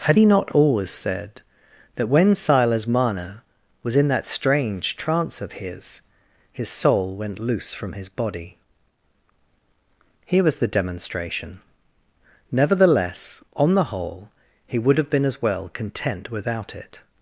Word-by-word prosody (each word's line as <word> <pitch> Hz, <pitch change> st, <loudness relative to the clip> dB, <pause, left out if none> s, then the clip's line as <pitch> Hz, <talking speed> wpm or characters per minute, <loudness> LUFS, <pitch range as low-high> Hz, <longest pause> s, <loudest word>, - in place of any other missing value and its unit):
Had 155 Hz, -, +5 dB
he 215 Hz, -, +8 dB
not 200 Hz, -2 st, +5 dB
always 135 Hz, -11 st, +3 dB
said -, -, -4 dB, 0.6 s
that 120 Hz, -, -1 dB
when 170 Hz, -, +6 dB
Silas 125 Hz, -, +3 dB
Marner 115 Hz, -4 st, -1 dB, 0.4 s
was 120 Hz, +2 st, -1 dB
in 145 Hz, +1 st, +5 dB
that 130 Hz, -2 st, 0 dB
strange 130 Hz, -9 st, 0 dB
trance 165 Hz, +1 st, -2 dB
of -, -, -8 dB
his, -, -, -10 dB, 0.5 s
his -, -, -3 dB
soul 95 Hz, 0 st, +2 dB
went 105 Hz, -1 st, -7 dB
loose 115 Hz, -2 st, -3 dB
from -, -, -8 dB
his 95 Hz, -1 st, -9 dB
body? 90 Hz, -4 st, -7 dB, 1.7 s
Here 185 Hz, +1 st, +3 dB
was 155 Hz, -4 st, +2 dB
the 120 Hz, -, 0 dB
demonstration: 90 Hz, -3 st, -4 dB, 0.9 s
nevertheless, 145 Hz, -, +3 dB
on 150 Hz, +6 st, +4 dB
the 195 Hz, -4 st, +4 dB
whole, 95 Hz, +1 st, -8 dB, 0.4 s
he 120 Hz, -, -3 dB
would 140 Hz, +6 st, +3 dB
have 145 Hz, -2 st, -1 dB
been 140 Hz, -2 st, +2 dB
as 135 Hz, -, -3 dB
well 95 Hz, -5 st, -1 dB
content 100 Hz, -2 st, -6 dB
without 110 Hz, 0 st, -6 dB
it. -, -, -15 dB
120 Hz, 140 wpm, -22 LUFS, 100-145 Hz, 1.7 s, he